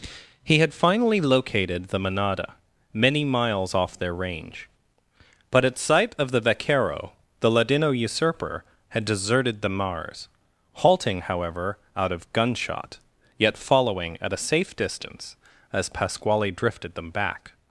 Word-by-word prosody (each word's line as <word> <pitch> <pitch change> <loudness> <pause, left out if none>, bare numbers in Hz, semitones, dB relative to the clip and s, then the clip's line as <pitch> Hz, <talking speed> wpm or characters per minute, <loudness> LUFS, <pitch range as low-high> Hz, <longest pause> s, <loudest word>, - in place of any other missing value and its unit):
He 155 -1 +6
had 160 -2 +4
finally 210 +6 +3
located 100 - +1
the 95 - -2
manada, 95 +1 -2 0.4
many 130 +7 +4
miles 115 -9 0
off 90 -1 -1
their 90 -1 -4
range; 90 -2 -8 0.8
but 130 +1 +5
at 130 -1 0
sight 205 - +3
of 145 -4 -1
the 125 -2 +2
vaquero - - 0 0.3
the 115 - +5
ladino 140 +7 +3
usurper 125 +7 -2 0.3
had 115 -1 -3
deserted 110 +2 +1
the 105 - 0
mars, 95 -4 -6 0.5
halting, 180 - +3
however, 90 +3 -4 0.2
out 95 -1 -1
of 85 -1 -8
gunshot, 115 0 -2 0.4
yet - - +3
following 90 -11 +1
at - - -4
a - - -3
safe - - 0
distance - - -7 0.4
as - - -1
Pasquale 105 -2 -1
drifted 90 -3 -4
them 85 0 -10
back. - - -4
110 Hz, 135 wpm, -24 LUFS, 95-130 Hz, 0.8 s, He